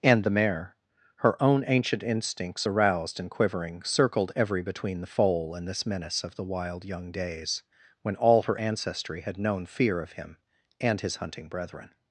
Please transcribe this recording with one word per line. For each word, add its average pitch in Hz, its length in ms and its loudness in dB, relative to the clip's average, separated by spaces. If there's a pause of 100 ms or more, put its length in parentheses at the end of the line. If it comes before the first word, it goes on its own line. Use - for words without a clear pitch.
And 117 200 8
the 107 60 2
mare, 101 460 0 (420)
her - 240 4
own 139 260 4
ancient 123 340 0
instincts 104 680 -4
aroused 98 540 2
and 90 100 -8
quivering, 87 540 -2
circled 117 520 2
every 101 280 0
between 92 380 -6
the 92 60 -8
foal 85 480 2
and 87 120 -8
this 92 180 -6
menace 90 380 -4
of 87 140 -10
the 98 80 -6
wild 90 400 -6
young 90 260 -8
days 85 520 -6 (400)
when 101 120 -2
all 117 280 8
her - 160 -2
ancestry 107 600 -4
had 92 180 -8
known 101 260 0
fear 95 360 0
of 76 120 -12
him 82 240 -14 (420)
and 113 220 0
his 95 140 -4
hunting - 340 -10
brethren. - 400 -10 (220)